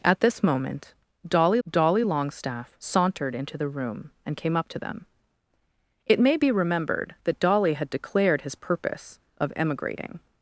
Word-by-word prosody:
At 180 +1 +4
this 230 0 +3
moment 140 -5 -1 0.3
Dolly 175 +7 +4
Dolly 170 +7 +4
Longstaff 140 - -4
sauntered 180 -9 0
into 140 +5 -7
the 150 -2 -3
room 140 +1 -7
and 150 - -4
came 165 +2 -1
up 165 - -1
to - - -8
them. - - -9 1.0
It 220 - +5
may 265 +5 +6
be 290 -4 +3
remembered 175 -6 -1
that 170 - -1
Dolly 180 -3 +4
had 150 -1 -5
declared 170 +3 +1
his 140 -2 -8
purpose 175 -1 -5 0.2
of 145 - -2
emigrating. 155 -4 -4
165 Hz, 155 wpm, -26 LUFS, 145-185 Hz, 1.0 s, may